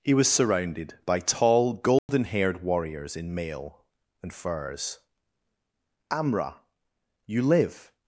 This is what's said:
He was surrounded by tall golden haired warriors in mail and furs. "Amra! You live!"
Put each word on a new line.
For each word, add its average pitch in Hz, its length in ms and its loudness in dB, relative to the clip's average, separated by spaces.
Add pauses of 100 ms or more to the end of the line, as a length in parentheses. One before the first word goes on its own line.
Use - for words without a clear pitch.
He 139 120 4
was 131 160 4
surrounded 90 640 0 (100)
by 90 140 2
tall 120 540 2
golden 127 500 2
haired 95 420 -2
warriors 80 540 -4
in 85 180 -8
mail 78 480 -8 (400)
and 87 100 -12
furs. 73 680 -8 (1080)
"Amra! 120 520 -2 (640)
You 113 180 -2
live!" 143 480 0 (160)